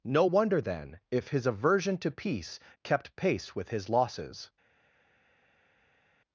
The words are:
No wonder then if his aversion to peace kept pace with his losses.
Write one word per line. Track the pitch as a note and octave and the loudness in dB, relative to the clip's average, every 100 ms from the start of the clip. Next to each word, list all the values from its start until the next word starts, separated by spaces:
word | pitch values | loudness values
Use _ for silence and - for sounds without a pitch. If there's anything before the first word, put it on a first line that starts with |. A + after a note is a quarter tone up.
No | A#2 C#3+ | 2 4
wonder | F#3 F#3 A3 F3+ | 6 4 4 2
then | G#2 E2+ C#2 D2 _ | 0 -6 -8 -16 _
if | B2 - | -4 0
his | C#3+ B2 | 0 0
aversion | G2+ C#3+ G3 F3+ F#3 | 2 2 2 0 -2
to | D#3+ | -4
peace | - G#3 A#2 E2 - - _ | -4 -4 -4 -6 -16 -20 _
kept | - C#3+ - | -2 -2 -2
pace | - F#3 G#2+ - | -4 0 0 -4
with | - F2+ | -10 -4
his | A2 F#2+ | -6 2
losses. | A#2 B2+ - C#2 - - _ _ _ _ _ _ _ _ _ _ _ _ _ _ _ _ _ _ | 2 2 -2 -10 -12 -18 _ _ _ _ _ _ _ _ _ _ _ _ _ _ _ _ _ _